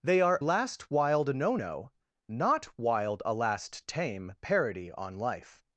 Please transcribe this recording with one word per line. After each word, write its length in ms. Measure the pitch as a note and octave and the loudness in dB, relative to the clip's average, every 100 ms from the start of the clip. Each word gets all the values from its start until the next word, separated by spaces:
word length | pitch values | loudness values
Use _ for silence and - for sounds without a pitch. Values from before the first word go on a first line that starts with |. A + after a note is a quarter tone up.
They 160 | C3+ F#3 | 4 4
are 180 | F3+ F3+ | 6 4
last 500 | C#3+ F#3+ B3 - - | 2 2 0 -6 -2
wild 460 | C#3+ D3 D3+ C#3+ | 2 4 4 2
no, 220 | C3+ E3 | 0 0
no; 360 | B3 F#2 D2+ G#2+ _ _ _ - | 0 -4 -6 -10 _ _ _ -10
not 400 | A2+ G3+ D4+ - - | -2 0 0 -2 -2
wild 420 | A#2 A2+ G#2 G#2 | 0 2 0 -2
a 80 | - | -2
last 540 | A2+ A2+ G2+ - - - | 0 0 0 -6 -14 -8
tame 480 | D3 E3 F#2+ F#2 - | -4 -4 -4 -10 -12
parody 500 | - G3 B2 F#2 F2 | 0 2 2 -2 -10
on 260 | - F#2+ F#2+ | -10 -10 -4
life. 440 | A#2+ F2+ - - _ | -4 -4 -10 -20 _